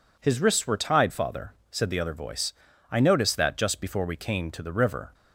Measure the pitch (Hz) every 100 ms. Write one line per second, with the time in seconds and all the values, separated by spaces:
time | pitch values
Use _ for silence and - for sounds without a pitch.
0 | _ _ 143 123 208 - - 104 - 156
1 | 104 - 69 - - _ _ - 104 90
2 | 82 78 64 57 - _ _ _ _ 117
3 | 143 185 104 - 76 - 104 - 95 101
4 | 87 85 - 98 82 - 85 90 123 64
5 | - _ _